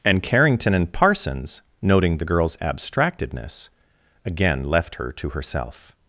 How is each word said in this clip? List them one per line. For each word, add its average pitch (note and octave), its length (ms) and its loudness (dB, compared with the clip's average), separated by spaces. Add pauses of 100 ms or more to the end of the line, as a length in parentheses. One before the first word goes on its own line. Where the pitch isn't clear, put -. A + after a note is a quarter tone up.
And F#2+ 200 4
Carrington A#2+ 500 2
and F2 180 2
Parsons, C#2+ 680 0 (200)
noting F2+ 360 4
the D#2+ 80 -4
girl's E2+ 340 0
abstractedness, - 1120 -4 (540)
again E2 420 0
left D#2+ 300 0
her B1+ 160 -8
to - 180 -8
herself. - 640 -8 (160)